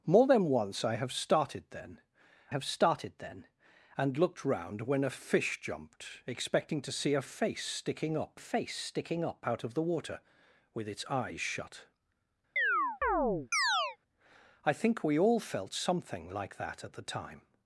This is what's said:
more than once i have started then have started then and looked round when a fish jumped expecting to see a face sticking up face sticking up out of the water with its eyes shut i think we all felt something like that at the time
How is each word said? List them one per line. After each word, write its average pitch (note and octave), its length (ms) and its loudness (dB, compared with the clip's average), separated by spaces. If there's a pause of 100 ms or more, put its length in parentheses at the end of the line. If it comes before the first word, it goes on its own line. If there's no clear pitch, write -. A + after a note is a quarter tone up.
more G3+ 200 10
than A#3+ 200 8
once A#2 380 2
i A2+ 120 2
have B2 180 -4
started - 560 2
then - 320 -12 (480)
have C#3 160 -4
started D3+ 520 2
then - 300 -14 (500)
and C#3 200 0
looked F3 280 0
round G#2 380 -2
when C#3 200 2
a C3+ 60 0
fish - 500 0
jumped - 680 -12
expecting D3 580 -2
to - 80 -8
see C#3+ 240 0
a C#3 60 2
face - 440 -4
sticking - 500 -2
up - 260 -4
face - 420 -4
sticking - 460 -4
up - 240 -4
out A#2+ 180 0
of A#2+ 100 -6
the D#3+ 80 2
water D#3+ 400 -2 (500)
with A2 160 -6
its G2+ 180 -8
eyes G#2 360 -2
shut - 440 -8 (2750)
i D3+ 100 2
think A3 300 0
we D3+ 160 2
all A3 220 6
felt G2+ 320 -6
something G2 560 -2
like G2 280 -6
that - 280 -8
at - 80 -14
the A2 100 -12
time D#2+ 380 -10 (240)